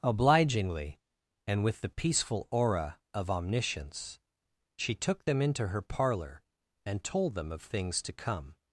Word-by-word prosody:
Obligingly, 110 - +4 0.5
and 100 0 +1
with 110 0 +1
the - - -3
peaceful 155 -10 +1
aura 95 -9 +1
of 100 -3 -4
omniscience, 90 - -2 0.6
she 120 - 0
took 190 - -1
them 140 -3 +3
into 140 -6 +1
her 105 +3 -3
parlor 100 - -1 0.4
and 100 -1 -4
told 190 - 0
them 80 -3 -5
of 80 - -8
things 90 -6 -2
to - - -7
come. 70 +3 -6
105 Hz, 145 wpm, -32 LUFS, 90-130 Hz, 0.6 s, Obligingly